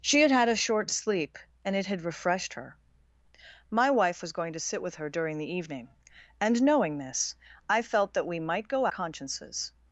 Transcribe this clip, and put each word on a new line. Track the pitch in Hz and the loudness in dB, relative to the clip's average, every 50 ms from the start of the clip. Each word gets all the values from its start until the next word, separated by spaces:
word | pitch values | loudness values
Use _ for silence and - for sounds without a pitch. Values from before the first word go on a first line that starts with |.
| - | 2
She | - - 294 | 4 6 6
had | 302 294 | 6 6
had | 269 254 240 233 | 6 6 6 4
a | 226 | 4
short | 214 - - 220 214 202 - | 2 2 2 2 0 0 -2
sleep, | - - - 220 208 180 151 - _ - - _ _ _ _ | -4 -4 -2 0 0 0 -2 -4 _ -20 -20 _ _ _ _
and | 196 196 | -2 -2
it | 196 190 | -2 -2
had | 196 202 175 | -2 -4 -4
refreshed | 160 170 160 - - 180 180 190 - - - | -4 -6 -8 -2 0 2 2 2 -2 -8 -10
her. | - - - - _ _ _ _ _ _ _ _ _ _ _ _ - - - - - _ _ | -12 -14 -14 -18 _ _ _ _ _ _ _ _ _ _ _ _ -20 -20 -20 -20 -20 _ _
My | 220 226 247 277 | 2 2 4 4
wife | 277 233 190 175 175 - - | 4 4 4 2 0 -4 -10
was | 165 | -8
going | - 180 170 165 160 | -6 -4 -6 -4 -6
to | 165 | -6
sit | - - - - | -6 -6 -6 -4
with | - 180 - | -6 -6 -8
her | - 156 151 | -6 -8 -4
during | 147 170 165 160 156 | -4 -2 -2 -2 -4
the | 151 151 139 175 | -4 -6 -4 -4
evening, | 180 165 156 147 127 117 - _ _ _ - - - - - - _ | -6 -6 -6 -10 -12 -12 -16 _ _ _ -20 -20 -20 -20 -20 -4 _
and | 202 220 240 233 | 2 2 4 4
knowing | 262 285 302 285 196 156 151 | 6 6 6 4 4 2 -2
this, | 143 135 131 - - - - - _ - - - - _ - | -4 -8 -6 -4 -4 -4 -4 -6 _ -20 -20 -20 -18 _ -2
I | 202 226 233 | -2 0 0
felt | - - 208 202 196 - | 0 2 2 2 2 0
that | 190 151 | -2 -2
we | 175 170 165 | 0 -4 -4
might | 160 160 170 202 214 | -2 -2 -2 -2 -2
go | - 269 269 254 | -2 -2 0 0
consciences. | 196 - - 180 165 160 - 139 135 - - - - - - - - _ _ _ _ | 0 0 -2 -8 -8 -8 -10 -10 -10 -10 -10 -12 -12 -10 -10 -10 -10 _ _ _ _